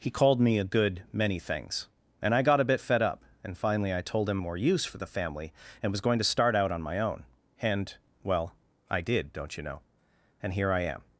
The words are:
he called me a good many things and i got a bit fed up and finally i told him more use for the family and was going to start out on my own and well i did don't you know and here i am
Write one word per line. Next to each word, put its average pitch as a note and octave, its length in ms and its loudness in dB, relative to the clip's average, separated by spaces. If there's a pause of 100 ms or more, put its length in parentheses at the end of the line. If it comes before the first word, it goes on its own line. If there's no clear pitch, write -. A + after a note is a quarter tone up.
he - 80 -4
called C3+ 320 4
me A#2 160 6
a G2+ 60 2
good F#2+ 400 0 (100)
many G#2+ 240 0
things D2 500 -6 (340)
and G#2+ 120 0
i B2 80 4
got C#3+ 200 4
a C3 40 4
bit B2+ 140 2
fed A#2 240 2
up - 180 -2 (220)
and F#2+ 140 -8
finally G#2 360 0
i F2+ 80 0
told G#2+ 280 -2
him G2 120 0
more F2 180 -4
use D3+ 300 0
for - 100 -14
the F#2+ 100 -8
family D#2+ 460 -6 (300)
and G2+ 100 -2
was G2+ 80 -4
going A#2+ 180 2
to G#2+ 60 0
start A#2+ 320 2
out G2 160 4
on E2 80 -2
my D#2+ 180 -4
own G#2+ 280 -2 (340)
and G2+ 340 -2 (300)
well E2+ 300 0 (340)
i F#2 140 -2
did E2 320 -2
don't D2 240 -8
you D2+ 40 -10
know D2 200 -10 (600)
and F#2 120 -4
here G2 180 2
i F2+ 120 2
am D#2 220 -6 (140)